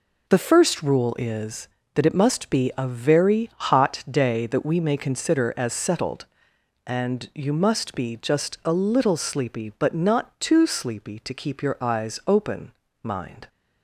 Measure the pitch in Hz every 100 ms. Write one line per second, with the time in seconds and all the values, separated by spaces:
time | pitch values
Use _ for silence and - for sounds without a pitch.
0 | _ _ _ 185 - 330 330 - 147 135
1 | 120 - 117 110 110 - - _ _ -
2 | 151 180 233 - - 139 127 - 131 120
3 | 127 160 190 214 233 _ - 135 135 -
4 | - 131 127 113 117 131 151 175 160 143
5 | 139 127 - - 117 - 120 - - 170
6 | 90 62 - _ _ _ _ _ - 123
7 | 123 123 - - 139 151 202 220 - -
8 | 120 113 - 147 - - - 175 196 247
9 | 233 160 - 143 120 120 107 _ 143 165
10 | 185 233 - _ - 320 330 - 123 107
11 | - 104 - 127 - - 139 - 123 113
12 | 110 - - 208 208 101 123 _ _ _
13 | 117 98 82 - - _ _ _